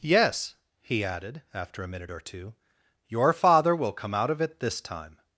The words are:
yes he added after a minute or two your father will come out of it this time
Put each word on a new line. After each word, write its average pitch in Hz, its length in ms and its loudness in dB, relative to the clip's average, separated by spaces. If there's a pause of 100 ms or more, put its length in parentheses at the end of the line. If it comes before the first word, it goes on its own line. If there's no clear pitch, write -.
yes 190 520 2 (260)
he 110 220 -2
added 95 400 -8 (100)
after 95 300 -8
a 92 40 -8
minute 90 240 -10
or 85 120 -12
two 95 340 -14 (540)
your 123 240 4
father 170 420 6
will 131 160 -2
come 101 240 -6
out 113 160 0
of 156 100 -4
it 160 200 -6
this 117 180 -4
time 80 400 -14 (180)